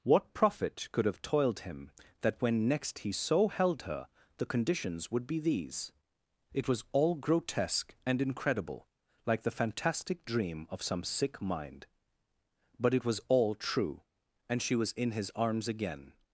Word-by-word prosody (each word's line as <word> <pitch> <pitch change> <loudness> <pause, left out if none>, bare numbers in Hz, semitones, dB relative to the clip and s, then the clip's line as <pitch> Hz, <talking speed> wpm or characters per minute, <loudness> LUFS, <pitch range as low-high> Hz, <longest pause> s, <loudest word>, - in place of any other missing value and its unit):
What - - +5
prophet - - +1
could - - +1
have - - 0
toiled 135 -8 +2
him 70 -5 -11 0.3
that - - +1
when 115 -2 +3
next 145 -1 0
he 100 - -4
so 180 - +4
held 185 -3 +2
her - - -6 0.3
the - - -1
conditions 115 - -1
would 120 +1 -1
be 160 +1 -1
these? 160 +1 -1 0.6
It 135 - -1
was 125 -2 +1
all 160 +5 +4
grotesque 160 +4 +1
and 130 +1 +2
incredible, 135 -1 -1 0.4
like - - +1
the - - 0
fantastic 165 - -1
dream 85 -9 -2
of 95 - -8
some 90 -1 -2
sick 140 +2 -1
mind. 80 -8 -5 0.9
But 125 +1 +4
it 130 -2 +3
was 115 -4 +1
all 125 -5 +5
true, - - -2 0.4
and 120 0 0
she 130 - +1
was 115 -3 +1
in 120 -1 -1
his 105 -3 -4
arms 110 0 0
again. 90 -12 -5
120 Hz, 160 wpm, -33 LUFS, 100-140 Hz, 0.9 s, What